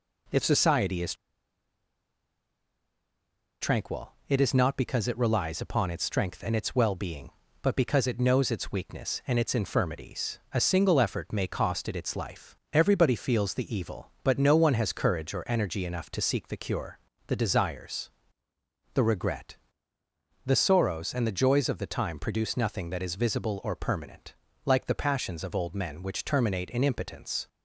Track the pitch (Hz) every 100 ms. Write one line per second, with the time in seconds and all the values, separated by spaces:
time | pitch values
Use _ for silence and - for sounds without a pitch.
0 | _ _ _ 139 - 147 170 143 95 90
1 | 87 - _ _ _ _ _ _ _ _
2 | _ _ _ _ _ _ _ _ _ _
3 | _ _ _ _ _ _ - 120 - 67
4 | - _ _ 135 131 127 127 - 123 123
5 | 104 113 117 110 82 80 - 117 92 87
6 | - - 95 - 104 113 - 127 110 90
7 | 92 76 - _ _ _ 135 - 123 143
8 | 127 113 123 131 135 110 - 98 - 73
9 | - - - 120 117 123 95 117 101 73
10 | 62 - - - _ 131 - 185 196 151
11 | 107 98 80 104 95 - 104 87 - 87
12 | - 98 71 - - - _ 147 165 196
13 | 151 120 - 113 101 - 113 104 87 60
14 | - _ - 127 139 160 160 117 107 -
15 | 120 87 78 92 - 117 101 101 90 87
16 | - - - 117 _ 104 - 92 - -
17 | _ _ - 107 110 117 90 67 - -
18 | - _ _ _ _ _ _ _ _ -
19 | 113 101 101 71 - - _ _ _ _
20 | _ _ _ _ 123 131 - 190 113 82
21 | 85 123 113 98 131 139 139 92 - -
22 | 98 80 - 107 110 - 110 - 85 90
23 | 92 90 117 - 104 98 110 90 - 90
24 | 69 62 - _ _ _ - 131 - -
25 | 147 139 - 82 90 95 87 98 87 76
26 | 92 - - 143 113 92 92 120 139 -
27 | - 73 - - - _